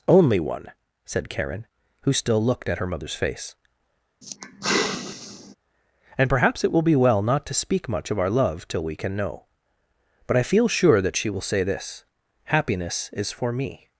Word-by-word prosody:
"Only 160 - +7
one," - - -6 0.3
said - - -4
Karen, 95 +12 -6 0.3
who 140 - +2
still 110 -4 +2
looked 125 +1 -1
at 85 - -2
her 90 - -4
mother's 90 -4 -6
face. - - -5 2.6
"And 135 0 +4
perhaps 135 - +3
it 200 - +2
will 165 - +4
be 165 -1 +4
well 125 -6 +5
not 125 +7 0
to - - -7
speak 190 +1 -1
much 110 - -4
of 105 - -1
our 90 0 +1
love 130 +5 0
till - - -4
we 80 -1 -5
can 95 +4 -6
know. 100 -4 -6 0.8
But 120 - +2
I 125 - +4
feel 215 - +4
sure 180 - +5
that 90 - -1
she 110 - 0
will 95 -2 -5
say 100 -1 0
this 95 +1 -6 0.4
happiness 105 - -1
is 105 0 -3
for 120 -1 -4
me." 130 +3 -7
120 Hz, 175 wpm, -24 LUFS, 100-140 Hz, 2.6 s, Only